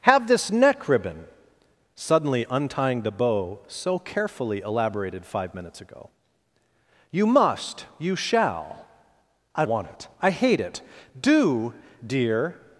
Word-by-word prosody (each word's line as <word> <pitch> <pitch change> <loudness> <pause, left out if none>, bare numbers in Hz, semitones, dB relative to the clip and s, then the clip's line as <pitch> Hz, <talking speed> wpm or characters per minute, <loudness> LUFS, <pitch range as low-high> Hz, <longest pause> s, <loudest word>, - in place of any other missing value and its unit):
Have 255 -2 +7
this 240 -5 +3
neck 270 +4 +4
ribbon,' - - 0 0.7
suddenly 145 -7 +1
untying 130 -2 -1
the 110 - -2
bow 100 -3 -1
so 185 0 -3
carefully 180 - -4
elaborated 105 -4 -3
five 90 -1 -6
minutes 90 -2 -14
ago. - - -20 1.0
'You 200 +6 +2
must, 270 +6 +3
you 180 +4 -2
shall; 225 +5 -1 0.7
I - - +1
want - - -2
it; - - -17 0.2
I 190 - +5
hate 250 +7 +3
it. - - -7 0.4
Do, 130 - +3 0.3
dear.' 115 -2 -1
135 Hz, 120 wpm, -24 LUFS, -, 1.0 s, Have